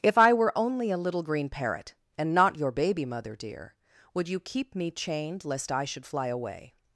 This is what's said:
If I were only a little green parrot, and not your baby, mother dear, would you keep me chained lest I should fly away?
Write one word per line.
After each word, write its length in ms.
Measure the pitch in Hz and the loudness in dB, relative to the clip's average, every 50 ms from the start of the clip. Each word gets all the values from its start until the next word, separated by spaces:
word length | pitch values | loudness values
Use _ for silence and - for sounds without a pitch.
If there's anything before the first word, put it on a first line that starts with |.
| - | 4
If 140 | 208 208 | 6 8
I 160 | 226 226 233 240 | 8 8 8 8
were 240 | 226 226 220 - | 6 4 2 2
only 320 | - 226 247 262 254 240 214 | 0 -2 0 -2 -2 -2 -2
a 80 | 185 | -2
little 240 | 175 175 180 175 175 | 0 -2 -2 -2 -2
green 260 | 165 156 156 147 143 | -2 -2 -2 -2 -2
parrot, 460 | 139 - 147 135 113 87 78 - - _ _ _ _ _ | -4 -4 -2 -2 -2 -2 -4 -8 -16 _ _ _ _ _
and 160 | - 151 160 165 | -4 -2 2 6
not 240 | 180 185 196 185 | 6 6 6 4
your 140 | 156 147 135 | 0 -2 -2
baby, 340 | 117 139 151 185 202 170 139 | 0 2 2 2 2 0 -2
mother 300 | 123 120 117 110 110 107 | -4 -6 -8 -8 -10 -12
dear, 400 | - - 107 73 - - - _ _ _ _ _ - - _ _ | -10 -10 -10 -10 -12 -14 -16 _ _ _ _ _ -20 -20 _ _
would 120 | 180 175 | -4 -4
you 120 | 165 185 180 | -2 -4 -6
keep 340 | _ - - 262 269 _ - | _ -4 -6 -6 -6 _ -6
me 160 | 190 175 170 | -4 -4 -4
chained 560 | 170 - - 175 160 151 151 156 180 196 - | -4 -6 -6 -4 -4 -4 -4 -6 -8 -8 -6
lest 260 | 147 135 135 - - | -4 -4 -4 -4 -2
I 140 | 135 131 139 | -2 -2 -2
should 220 | 139 - 143 127 | -4 -6 -10 -10
fly 180 | - - 143 131 | -6 -4 -4 -2
away? 480 | 123 123 123 120 104 90 87 - 120 _ _ _ _ _ | -2 -2 -4 -6 -8 -10 -12 -16 -20 _ _ _ _ _